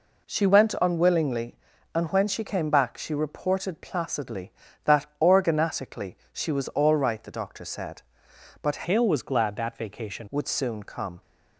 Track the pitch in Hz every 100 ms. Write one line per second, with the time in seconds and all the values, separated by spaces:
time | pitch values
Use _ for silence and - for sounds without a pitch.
0 | _ _ _ - 196 202 220 - 180 170
1 | 175 170 147 120 117 _ _ _ _ 165
2 | 170 190 202 - 208 190 156 147 123 -
3 | - 147 151 - 185 190 - 165 - 180
4 | 165 - 127 104 92 _ - _ - 147
5 | - _ 170 190 175 156 160 - - -
6 | 98 - _ - - 139 131 - 151 156
7 | 135 113 - 113 101 - 87 - 87 80
8 | _ _ _ - - - 147 - - 214
9 | 233 147 - 127 110 104 117 - 110 -
10 | 107 - 107 143 139 - 127 107 107 -
11 | 98 87 _ _ _